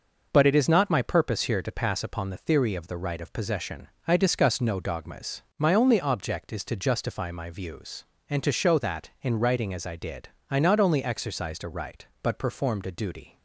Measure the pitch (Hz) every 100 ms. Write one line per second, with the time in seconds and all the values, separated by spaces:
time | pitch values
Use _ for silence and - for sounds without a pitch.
0 | _ _ _ 143 139 147 135 165 202 151
1 | - 175 - 113 - 104 - - 113 95
2 | 110 - 98 95 - 151 120 90 82 87
3 | 90 85 82 - 101 98 - 71 - _
4 | - 175 185 - 139 - 117 95 87 82
5 | 78 76 - - _ _ 151 196 262 226
6 | 147 113 - 87 - 110 - 107 135 120
7 | - - 90 87 85 82 87 73 - -
8 | _ _ _ 143 147 - 180 165 104 82
9 | - _ 131 113 123 127 104 90 87 82
10 | 82 65 - _ _ 139 160 214 190 147
11 | 123 113 - - 82 80 90 80 73 -
12 | - _ 123 - 127 - 135 104 95 87
13 | 101 - - _